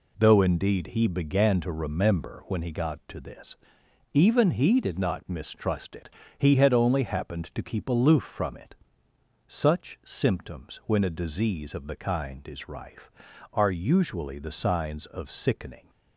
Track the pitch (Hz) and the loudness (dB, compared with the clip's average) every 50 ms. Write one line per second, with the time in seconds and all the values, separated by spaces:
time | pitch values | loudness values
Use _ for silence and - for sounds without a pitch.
0 | _ _ _ - 110 110 110 101 95 90 87 82 95 98 101 92 76 - - 113 | _ _ _ 4 8 8 8 8 8 4 2 2 2 0 0 0 -2 -4 -2 0
1 | 113 107 85 90 82 76 76 98 107 110 98 92 85 92 80 78 80 76 76 85 | 0 0 0 -2 -4 -2 0 2 4 4 2 2 0 -2 -4 -4 -4 -4 0 2
2 | 98 110 101 82 - - - - - - 95 85 82 85 78 - 82 80 76 - | 2 2 2 2 -2 -6 -14 -16 -8 -6 -4 -4 -4 -6 -4 -4 -6 -6 -6 -8
3 | _ - - 90 67 - - - - - - _ _ _ _ _ _ _ _ _ | _ -16 -16 -14 -14 -14 -16 -16 -18 -20 -20 _ _ _ _ _ _ _ _ _
4 | _ _ - - 170 214 233 247 226 180 117 98 131 180 240 262 - 98 80 87 | _ _ 4 4 4 6 6 4 2 2 2 2 2 2 2 2 0 -2 -2 -2
5 | 98 87 85 92 - - 90 80 73 - - - - - 78 - - - - - | -2 -2 -2 -4 -6 -6 -6 -6 -6 -10 -14 -6 -4 -4 -4 -4 -8 -16 -18 -18
6 | - - - - - - _ _ - 139 143 127 139 139 127 120 120 120 131 139 | -18 -20 -20 -20 -20 -20 _ _ 2 4 6 6 4 4 6 4 4 4 2 2
7 | 120 - 104 95 95 _ 85 85 82 - _ - 104 - - 104 - - 123 120 | 0 -2 -4 -6 -4 _ -6 -8 -8 -6 _ -8 -6 -4 -6 -4 -2 0 0 2
8 | 123 147 160 139 - - - - 87 73 - - - - - _ _ _ _ _ | 4 4 4 4 2 -4 -8 -6 -6 -6 -6 -12 -18 -20 -20 _ _ _ _ _
9 | _ _ _ _ _ _ _ _ _ _ - - - 143 170 - - - - _ | _ _ _ _ _ _ _ _ _ _ -8 0 2 2 2 0 -4 -16 -20 _
10 | _ - - - - 127 92 87 - - 85 69 65 - - - _ - 110 104 | _ -16 -6 0 0 0 0 0 -6 -12 -14 -14 -14 -18 -20 -16 _ 0 2 2
11 | 98 92 80 85 87 80 73 90 113 110 95 78 76 76 - 78 69 71 76 _ | 2 0 -2 -4 -4 -4 -2 -2 -2 -2 -2 -4 -8 -8 -10 -10 -8 -10 -12 _
12 | - 101 92 80 73 69 67 69 69 73 71 69 - - 73 65 62 - - - | -4 -4 -4 -4 -4 -8 -10 -12 -14 -14 -14 -14 -12 -12 -12 -14 -14 -16 -20 -20
13 | - _ _ - - - - - - - - 110 104 101 92 85 87 113 165 190 | -20 _ _ -20 -20 -20 -20 -20 -20 -6 0 0 0 2 0 -2 0 2 2 2
14 | 180 - - 87 76 69 67 71 71 78 - - - 107 90 85 78 78 78 76 | 2 0 -2 -6 -6 -6 -8 -8 -8 -8 -8 -2 0 0 0 0 -2 -4 -6 -8
15 | - - - - 76 - - - - 131 113 _ - - - - _ _ _ _ | -10 -10 -10 -10 -10 -10 -12 -4 -2 -2 -2 _ -8 -14 -14 -16 _ _ _ _
16 | _ _ _ | _ _ _